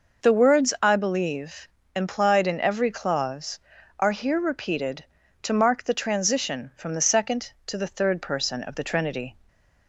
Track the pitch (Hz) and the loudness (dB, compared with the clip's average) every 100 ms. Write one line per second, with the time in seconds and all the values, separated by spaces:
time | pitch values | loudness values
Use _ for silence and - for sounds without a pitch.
0 | _ _ 233 220 254 294 262 - 208 208 | _ _ 4 6 6 6 4 2 2 2
1 | 196 185 175 143 151 - - _ _ 190 | 2 0 -2 -4 -8 -16 -20 _ _ -6
2 | 185 - 202 202 185 170 - 208 240 - | -4 2 4 4 2 0 -2 0 -2 -2
3 | 190 160 131 139 - - _ - _ - | -2 0 -2 -6 -12 -14 _ -20 _ 0
4 | 202 202 254 330 339 277 - 156 135 135 | 0 0 -2 0 -2 -4 -4 -4 -4 -8
5 | - _ _ _ - 214 226 247 - 240 | -16 _ _ _ -2 2 2 2 -2 -4
6 | 220 202 190 262 - 131 127 _ 165 160 | -2 -2 0 -2 -2 -8 -10 _ -6 -2
7 | - 220 214 240 - _ - 190 190 - | 2 2 0 -6 -6 _ -12 -8 -8 0
8 | 196 180 - 135 - 123 143 143 147 165 | 0 0 -2 -2 -2 -4 -8 -8 -4 -2
9 | 156 127 123 - _ _ _ _ | -2 -6 -10 -16 _ _ _ _